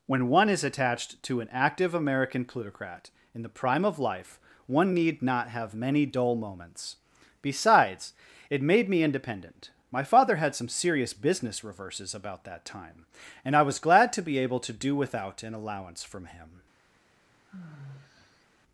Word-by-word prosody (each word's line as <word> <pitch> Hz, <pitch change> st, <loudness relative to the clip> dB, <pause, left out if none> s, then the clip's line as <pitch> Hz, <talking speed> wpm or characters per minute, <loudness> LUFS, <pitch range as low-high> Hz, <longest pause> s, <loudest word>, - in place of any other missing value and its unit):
When 130 Hz, -2 st, 0 dB
one 210 Hz, -, +6 dB
is 185 Hz, -5 st, +1 dB
attached 130 Hz, -4 st, -3 dB
to 125 Hz, -3 st, -3 dB
an 110 Hz, -, -12 dB
active 145 Hz, +8 st, 0 dB
American 130 Hz, -5 st, -1 dB
plutocrat 115 Hz, -5 st, -12 dB, 0.2 s
in 115 Hz, -, -11 dB
the 115 Hz, -, -13 dB
prime 130 Hz, +9 st, -1 dB
of 205 Hz, -8 st, -1 dB
life 130 Hz, -, -5 dB, 0.3 s
one 180 Hz, +8 st, +2 dB
need 165 Hz, -5 st, 0 dB
not 125 Hz, -1 st, -1 dB
have 115 Hz, -3 st, -8 dB
many 135 Hz, +6 st, 0 dB
dull 125 Hz, -3 st, -1 dB
moments. 95 Hz, -7 st, -10 dB, 0.4 s
Besides, 140 Hz, -, +3 dB, 0.4 s
it 145 Hz, -1 st, -1 dB
made 200 Hz, +9 st, +4 dB
me 175 Hz, -4 st, +2 dB
independent. 115 Hz, -, -5 dB, 0.2 s
My 130 Hz, +2 st, -3 dB
father 250 Hz, -, +5 dB
had 150 Hz, -3 st, -1 dB
some 120 Hz, 0 st, -6 dB
serious 140 Hz, -1 st, -1 dB
business 115 Hz, -, -3 dB
reverses 95 Hz, -2 st, -10 dB
about -, -, -13 dB
that -, -, -17 dB
time, -, -, -17 dB, 0.4 s
and 145 Hz, +3 st, +2 dB
I 150 Hz, -, +9 dB
was 140 Hz, -2 st, -1 dB
glad 235 Hz, +10 st, +6 dB
to 210 Hz, -4 st, -3 dB
be 150 Hz, -5 st, -4 dB
able 125 Hz, -1 st, -1 dB
to 120 Hz, -, -8 dB
do 135 Hz, +6 st, -3 dB
without 120 Hz, -8 st, -5 dB
an 110 Hz, 0 st, -12 dB
allowance 100 Hz, -5 st, -11 dB
from 95 Hz, -4 st, -16 dB
him. 85 Hz, +2 st, -23 dB
130 Hz, 160 wpm, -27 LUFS, 110-150 Hz, 0.4 s, I